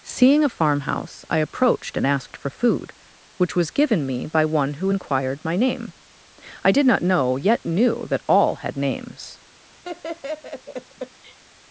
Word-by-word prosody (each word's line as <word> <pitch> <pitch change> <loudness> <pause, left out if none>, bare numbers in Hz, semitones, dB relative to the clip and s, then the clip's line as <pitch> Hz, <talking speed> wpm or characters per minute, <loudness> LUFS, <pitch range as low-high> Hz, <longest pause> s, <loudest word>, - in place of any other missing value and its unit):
Seeing 275 +4 +4
a 290 - +3
farmhouse, 150 - -2
I - - +1
approached 240 +11 0
and - - 0
asked 140 -1 -2
for 140 - -6
food, 240 - -1 0.4
which 180 -2 0
was 175 -3 +1
given 220 - +1
me 125 -2 -4
by 155 0 +2
one 145 -2 0
who 190 +6 -2
inquired 140 -8 -2
my 165 +2 -2
name. 250 +4 -1 0.7
I - - +6
did 285 0 +4
not 245 -6 +4
know, 170 -9 +2
yet 205 - +1
knew 220 +9 +1
that - - -1
all - - +4
had - - -7
names. - - -5
170 Hz, 150 wpm, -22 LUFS, 140-235 Hz, 0.7 s, I